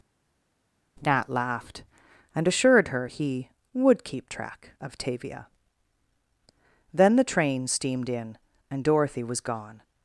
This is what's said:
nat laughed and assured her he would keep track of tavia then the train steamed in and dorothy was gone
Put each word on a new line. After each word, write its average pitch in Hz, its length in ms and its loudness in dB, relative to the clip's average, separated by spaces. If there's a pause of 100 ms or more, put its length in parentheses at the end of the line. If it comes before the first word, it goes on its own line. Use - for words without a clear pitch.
(1040)
nat 139 240 0
laughed 123 540 -6 (520)
and 160 120 0
assured 240 420 4
her 127 180 -4
he 131 440 -6 (240)
would 254 300 4
keep - 260 -10
track - 420 -12 (100)
of 135 160 -14
tavia 131 500 -8 (1500)
then 196 220 6
the 254 80 4
train 135 440 0
steamed 127 420 -4
in 113 280 -6 (340)
and 135 120 -6
dorothy 147 400 2
was 120 180 -6
gone 110 400 -8 (220)